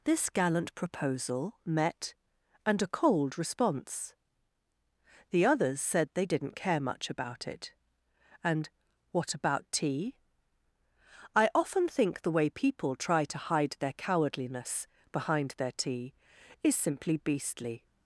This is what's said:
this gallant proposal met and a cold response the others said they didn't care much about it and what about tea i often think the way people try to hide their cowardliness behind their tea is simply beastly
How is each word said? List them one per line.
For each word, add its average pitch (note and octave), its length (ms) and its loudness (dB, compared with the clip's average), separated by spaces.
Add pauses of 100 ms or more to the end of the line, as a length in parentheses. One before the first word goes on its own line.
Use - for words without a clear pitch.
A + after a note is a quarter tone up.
this - 280 2
gallant F3 420 0
proposal C3+ 880 -4
met D#3+ 520 -2 (500)
and G#3 160 2
a G3 60 0
cold D#3 500 2
response - 800 -2 (1120)
the F3+ 160 4
others F3+ 340 4
said D#3+ 340 2
they F#3+ 120 -2
didn't D3 300 -2
care E3+ 240 0
much - 300 -4
about B2 380 -8
it - 260 -12 (680)
and D#3 260 0 (420)
what - 240 -2
about C#3+ 360 0
tea D#3+ 460 -2 (1160)
i G#3+ 180 6
often F4 340 2
think G#3 340 2
the E3+ 100 0
way D#3 180 4
people - 460 -2
try D#3+ 300 2
to - 120 -12
hide D3+ 420 0
their C#3 140 -2
cowardliness C3+ 920 -2 (240)
behind C#3+ 460 0
their B2+ 140 -4
tea B2+ 440 -6 (480)
is D4+ 120 4
simply D#3+ 420 0
beastly A#2+ 680 -4 (200)